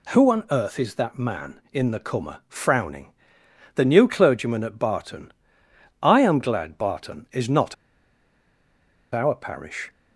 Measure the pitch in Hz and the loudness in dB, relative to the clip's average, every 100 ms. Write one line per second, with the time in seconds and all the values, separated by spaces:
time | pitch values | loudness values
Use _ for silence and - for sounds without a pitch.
0 | - 233 269 220 - 139 101 - 117 - | 2 4 6 4 0 -2 -2 -4 -6 -4
1 | 117 - 120 85 71 - _ 139 127 110 | -6 -4 -4 -4 -10 -16 _ -2 -2 -2
2 | - 107 76 73 _ - - 127 85 71 | -6 -6 -6 -14 _ -4 2 2 0 -10
3 | 69 _ _ _ _ _ - - 131 165 | -18 _ _ _ _ _ -8 0 4 6
4 | 240 - 170 120 120 113 110 107 117 98 | 4 4 4 4 -2 -4 -6 -4 -4 -4
5 | - 80 78 _ _ _ _ _ _ _ | -8 -18 -18 _ _ _ _ _ _ _
6 | 151 240 240 147 127 107 80 78 101 87 | 4 4 4 2 0 -4 -6 -6 -6 -6
7 | - 76 - 127 120 147 110 - _ _ | -12 -16 -10 -6 0 0 0 -8 _ _
8 | _ _ _ _ _ _ _ _ _ _ | _ _ _ _ _ _ _ _ _ _
9 | _ 117 143 - - 71 76 - - _ | _ -2 -2 -2 -8 -12 -12 -14 -14 _
10 | _ | _